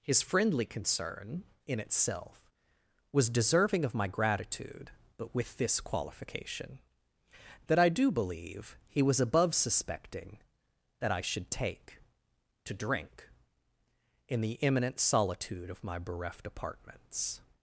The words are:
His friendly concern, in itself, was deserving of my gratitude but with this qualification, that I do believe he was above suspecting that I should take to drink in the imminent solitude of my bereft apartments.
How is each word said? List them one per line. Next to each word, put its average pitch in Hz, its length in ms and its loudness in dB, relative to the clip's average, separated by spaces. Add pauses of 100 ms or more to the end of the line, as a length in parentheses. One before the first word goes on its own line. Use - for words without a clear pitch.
His - 200 4
friendly 185 440 2
concern, 101 760 -4 (240)
in 120 120 -2
itself, - 720 -2 (600)
was 131 180 4
deserving 160 560 4
of 120 100 -4
my 104 120 2
gratitude - 840 -2 (260)
but - 180 -10
with - 220 -2
this - 240 0
qualification, - 960 -8 (880)
that 160 120 6
I 175 100 8
do 254 220 4
believe 90 680 -4 (100)
he 143 160 2
was 135 160 4
above 160 340 4
suspecting - 840 -4 (640)
that 113 100 0
I 90 100 0
should - 300 -6
take - 480 -6 (680)
to - 80 -8
drink 104 560 -6 (1000)
in 120 120 0
the 110 200 -2
imminent 131 380 2
solitude 92 680 0
of 92 140 -10
my 87 160 -4
bereft 87 480 -8
apartments. - 920 -8 (220)